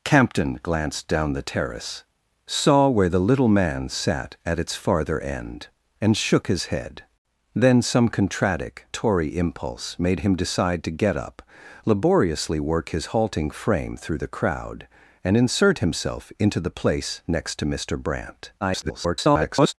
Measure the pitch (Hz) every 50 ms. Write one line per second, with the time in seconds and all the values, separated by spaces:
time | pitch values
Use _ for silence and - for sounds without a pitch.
0 | _ - 160 143 123 - - - 82 67 62 65 - 87 82 80 78 73 - -
1 | - - 87 78 78 73 69 69 - - - 104 78 60 58 57 - - - -
2 | _ _ _ _ _ _ _ _ _ - - - - 165 143 139 139 139 127 104
3 | 95 87 85 92 92 104 135 135 131 113 101 101 92 80 67 65 65 65 - -
4 | - - 85 65 58 - - _ _ 85 85 80 80 - - - - 120 98 80
5 | 76 73 80 67 - 69 69 62 58 57 60 - - - _ _ _ _ _ _
6 | 107 104 107 - - - - 143 - - 101 80 - - - 67 58 - - -
7 | - _ _ _ _ _ _ _ _ _ _ 107 120 131 123 123 110 - - 127
8 | 117 107 - - 101 90 - - - 101 90 73 62 57 _ - _ _ - -
9 | - 117 101 87 78 69 - 87 87 85 76 - - 64 60 57 - - - -
10 | 87 90 92 82 - 104 95 82 90 - - - 101 90 87 82 - - 80 78
11 | 110 101 82 67 58 - _ - _ _ - - - - - - _ 110 107 98
12 | 104 170 196 175 113 85 76 - - - 85 76 71 76 82 82 82 - - 82
13 | - - - 113 110 107 - 87 78 76 - - - 127 104 78 62 57 60 60
14 | - - 82 69 71 - - - - 101 76 60 58 55 57 53 - _ _ _
15 | - _ _ _ _ 90 98 117 127 117 - - 202 202 190 - - 82 71 -
16 | - 67 58 62 - - - _ 110 104 - 107 80 90 - - - 110 78 71
17 | - - - - _ - 85 80 - - - - 76 73 71 69 - - 78 67
18 | 69 82 73 64 53 - - _ - - _ _ 101 95 92 - - - - -
19 | - 87 87 - - 156 143 82 76 - - - 147 - -